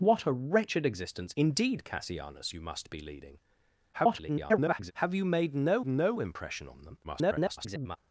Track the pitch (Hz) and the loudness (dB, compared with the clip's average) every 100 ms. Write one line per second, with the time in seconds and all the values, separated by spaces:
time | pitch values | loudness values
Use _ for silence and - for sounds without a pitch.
0 | 190 226 160 127 135 214 214 165 143 92 | 6 6 4 0 4 2 4 0 0 0
1 | 90 - 90 - 156 143 254 262 - 78 | -6 -6 -4 2 4 4 2 0 -4 -6
2 | - 85 71 71 - 87 82 76 - 80 | -4 -6 -8 -10 -10 -8 -8 -8 -8 -10
3 | 76 71 69 69 _ _ _ _ _ - | -10 -12 -16 -20 _ _ _ _ _ 2
4 | 233 - 156 147 73 - 143 - 92 - | 2 2 -4 -2 2 2 4 0 -4 -4
5 | 175 190 190 170 170 139 143 226 135 131 | 0 0 2 2 2 2 2 2 2 2
6 | 180 233 101 - 82 - 69 65 73 73 | 2 0 -4 -6 -8 -8 -12 -16 -18 -12
7 | 80 73 170 160 170 - - 123 120 85 | -10 0 0 2 -2 -2 -8 -6 -6 -8
8 | _ | _